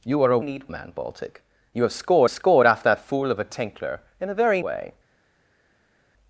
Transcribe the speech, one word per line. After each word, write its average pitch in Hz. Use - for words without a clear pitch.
'You 139
are 123
a 123
neat 135
man, 80
Baltic; -
you 120
have 110
scored 147
scored 147
off 117
that 107
fool 135
of 101
a 104
Tinkler 92
in 185
a 202
very 208
way.' -